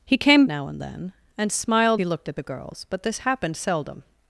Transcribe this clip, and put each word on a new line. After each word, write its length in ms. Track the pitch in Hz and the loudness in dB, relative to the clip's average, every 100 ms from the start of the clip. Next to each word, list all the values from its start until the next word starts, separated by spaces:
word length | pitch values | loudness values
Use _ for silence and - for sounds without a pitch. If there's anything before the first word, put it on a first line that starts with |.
He 120 | - 262 | 0 2
came 280 | 285 285 269 | 6 6 6
now 220 | 147 143 | 2 -6
and 120 | 147 | -8
then, 340 | 139 - 180 _ _ - | -10 -8 -12 _ _ -4
and 140 | 208 | -4
smiled 500 | - - 226 226 | -2 0 4 4
he 100 | 220 | 4
looked 240 | 175 160 - | 0 -2 -4
at 80 | |
the 80 | 143 | -10
girls, 420 | 143 135 131 - - | -8 -10 -10 -16 -8
but 140 | 190 | -6
this 160 | 226 214 | -4 -2
happened 380 | 262 262 165 156 | -2 -2 -2 -4
seldom. 460 | - 165 139 147 _ _ | -2 -2 -2 -12 _ _